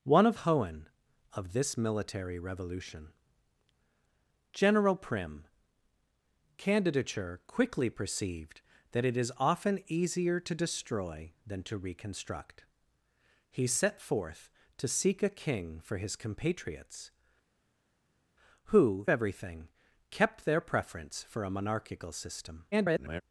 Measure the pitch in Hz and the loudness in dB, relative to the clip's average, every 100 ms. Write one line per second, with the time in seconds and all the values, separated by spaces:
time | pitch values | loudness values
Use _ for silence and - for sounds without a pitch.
0 | 131 160 226 - 170 156 92 78 80 _ | 8 8 8 4 2 2 2 -6 -16 _
1 | _ _ _ - 90 107 143 - 110 107 | _ _ _ -8 -2 -2 0 0 0 0
2 | - 101 92 90 90 92 87 90 - 90 | -2 -6 -6 -6 -6 -6 -6 -6 -8 -14
3 | 78 _ _ _ _ _ _ _ _ _ | -16 _ _ _ _ _ _ _ _ _
4 | _ _ _ _ _ - 196 214 202 185 | _ _ _ _ _ 2 4 6 4 2
5 | - 110 82 76 78 _ _ _ _ _ | -2 -4 -4 -10 -16 _ _ _ _ _
6 | _ _ _ _ _ - 196 214 180 139 | _ _ _ _ _ -6 2 2 4 2
7 | - - 90 87 - - 254 - 120 - | 0 -4 -6 -10 -6 0 0 2 -2 -2
8 | 98 - 101 82 78 - _ - _ 120 | -6 -4 -4 -6 -12 -18 _ -20 _ 0
9 | 127 120 120 - 135 175 208 196 - 165 | 0 0 -2 2 2 2 0 -2 -2 -2
10 | 175 180 175 175 - 165 170 - - 110 | 0 0 0 -2 -4 -2 -2 -2 -4 -4
11 | 90 78 80 _ - 95 - 104 92 85 | -2 -6 -12 _ -8 -8 -6 -6 -6 -8
12 | 107 92 - 82 - - _ _ _ _ | -10 -10 -8 -10 -10 -20 _ _ _ _
13 | _ _ _ _ _ - 127 - 202 202 | _ _ _ _ _ -2 0 2 0 -2
14 | - 123 80 87 - _ _ - 131 - | -2 -2 -2 -12 -20 _ _ -8 -4 2
15 | 185 196 202 - - 113 82 80 - 98 | 2 2 -2 -2 -4 -4 -4 -10 -8 -6
16 | 98 - 110 101 160 180 - 73 - - | -4 -6 -8 -2 -2 -2 -8 -12 -14 -18
17 | - _ _ _ _ _ _ _ _ _ | -18 _ _ _ _ _ _ _ _ _
18 | _ _ _ _ _ _ - 214 127 95 | _ _ _ _ _ _ 6 8 8 4
19 | 104 131 107 - 92 82 78 _ _ _ | 2 2 2 -2 -10 -12 -16 _ _ _
20 | _ - 214 - - 156 - 120 - 85 | _ 0 0 2 0 0 2 -2 -2 -12
21 | 73 - - 117 98 98 101 110 - 92 | -12 -14 -8 -4 -2 -2 -2 -2 -4 -12
22 | 87 - - - - 82 - 214 185 160 | -10 -10 -10 -12 -12 -16 -2 0 2 0
23 | 143 165 _ | -2 -8 _